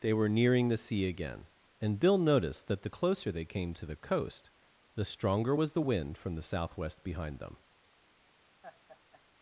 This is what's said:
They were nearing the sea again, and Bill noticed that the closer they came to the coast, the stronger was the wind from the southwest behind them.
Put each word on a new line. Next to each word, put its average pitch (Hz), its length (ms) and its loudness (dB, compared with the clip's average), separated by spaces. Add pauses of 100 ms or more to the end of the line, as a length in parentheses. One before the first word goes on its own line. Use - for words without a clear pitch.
They 110 120 2
were 110 160 4
nearing 120 380 6
the 117 100 2
sea 101 300 0
again, 76 400 -6 (320)
and 107 200 0
Bill 190 180 6
noticed 139 500 2
that 98 140 0
the - 80 -6
closer 175 440 -2
they 82 140 -4
came 87 300 -4
to - 120 -10
the 76 100 -8
coast, - 540 -4 (440)
the 107 100 -2
stronger 113 500 0
was 151 200 0
the 165 100 0
wind 92 380 0
from 87 180 -6
the 78 80 -6
southwest 85 600 -6
behind 78 360 -6
them. 50 180 -14 (1800)